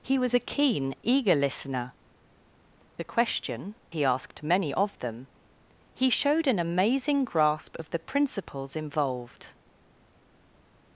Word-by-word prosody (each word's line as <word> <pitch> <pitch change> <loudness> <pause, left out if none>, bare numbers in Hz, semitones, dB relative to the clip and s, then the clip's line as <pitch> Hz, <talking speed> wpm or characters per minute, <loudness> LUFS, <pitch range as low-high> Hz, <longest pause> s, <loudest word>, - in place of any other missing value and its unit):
He 270 +1 +1
was 250 -1 +2
a 245 - +2
keen, 220 - +1
eager 245 -4 +4
listener. 135 -3 -2 1.1
A - - -3
question, 225 -2 -2
he 150 -4 -1
asked 130 +2 -1
many 160 -2 +1
of 200 +1 0
them, 120 +2 -7 0.7
he 260 0 +2
showed 295 +4 +3
an 220 -9 +3
amazing 250 - +2
grasp 155 -6 +1
of 160 -1 -10
the 170 - -2
principles 175 - -2
involved. 145 -5 -4
170 Hz, 120 wpm, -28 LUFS, -, 1.1 s, eager